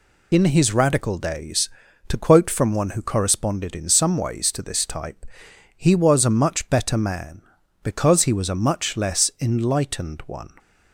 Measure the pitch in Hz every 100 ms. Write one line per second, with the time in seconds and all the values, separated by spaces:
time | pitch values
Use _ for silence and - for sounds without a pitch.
0 | _ _ _ 170 190 147 123 110 135 -
1 | - 90 85 78 80 - - - _ _
2 | - - - 160 175 - 120 107 98 107
3 | - 117 98 - 107 101 92 85 78 -
4 | 160 165 76 57 - - - - - 82
5 | 78 - - - - - _ _ 160 185
6 | 160 143 127 110 151 - - 127 - 117
7 | 104 87 78 90 _ _ _ _ 110 -
8 | 147 175 - 101 92 92 117 160 - 110
9 | 101 87 - _ 120 117 117 139 139 -
10 | 82 78 - 64 52 _ _ _ _